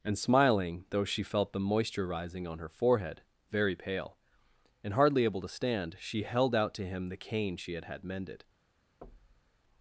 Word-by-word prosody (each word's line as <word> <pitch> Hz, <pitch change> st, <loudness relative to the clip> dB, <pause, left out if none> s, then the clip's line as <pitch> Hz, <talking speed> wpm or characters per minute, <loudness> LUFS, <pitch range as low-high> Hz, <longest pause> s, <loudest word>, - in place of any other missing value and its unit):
And 105 Hz, -1 st, -1 dB
smiling, 105 Hz, -8 st, +4 dB
though 100 Hz, 0 st, +1 dB
she 100 Hz, +2 st, -1 dB
felt 100 Hz, 0 st, -1 dB
the 100 Hz, -, -3 dB
moisture 105 Hz, 0 st, 0 dB
rising 90 Hz, +1 st, -6 dB
on 80 Hz, -1 st, -8 dB
her 80 Hz, -2 st, -9 dB
forehead, 120 Hz, +4 st, +2 dB, 0.3 s
very 105 Hz, -3 st, +2 dB
pale, 95 Hz, 0 st, -6 dB, 0.7 s
and 100 Hz, -1 st, -5 dB
hardly 140 Hz, -3 st, +6 dB
able 100 Hz, -3 st, 0 dB
to 90 Hz, -, -7 dB
stand, 95 Hz, -7 st, -3 dB
she 110 Hz, -2 st, -4 dB
held 125 Hz, +2 st, +2 dB
out 105 Hz, -1 st, +2 dB
to 100 Hz, -3 st, -5 dB
him 90 Hz, 0 st, -6 dB
the 95 Hz, -, -8 dB
cane 100 Hz, -4 st, -3 dB
she 90 Hz, -, -7 dB
had 80 Hz, -1 st, -7 dB
had -, -, -11 dB
mended. 95 Hz, +1 st, -8 dB
100 Hz, 180 wpm, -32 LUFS, 90-110 Hz, 0.7 s, hardly